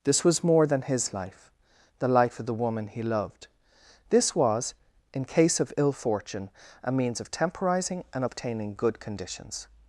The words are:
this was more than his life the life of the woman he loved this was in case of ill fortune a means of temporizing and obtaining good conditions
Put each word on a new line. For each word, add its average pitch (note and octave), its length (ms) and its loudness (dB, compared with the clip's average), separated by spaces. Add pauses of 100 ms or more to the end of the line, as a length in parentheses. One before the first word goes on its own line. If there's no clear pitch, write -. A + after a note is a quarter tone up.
this C#3+ 200 2
was E3+ 200 4
more E3 220 6
than C#3+ 160 0
his B2+ 320 -2
life F#2+ 380 -10 (480)
the C3 80 -2
life B2 320 4
of A#2 80 -6
the A#2+ 80 -2
woman A2 320 -4
he A2+ 160 -10
loved A2 440 -4 (600)
this A#3+ 260 2
was A#2+ 380 0 (400)
in C3+ 120 -4
case - 340 4
of C#3 180 -2
ill C#3+ 140 2
fortune G#2 580 -4 (340)
a B2 80 -4
means B2+ 300 -2
of - 80 -10
temporizing F3+ 800 -2
and C3 140 -4
obtaining A2 520 -6
good A2+ 220 0
conditions - 680 -12 (200)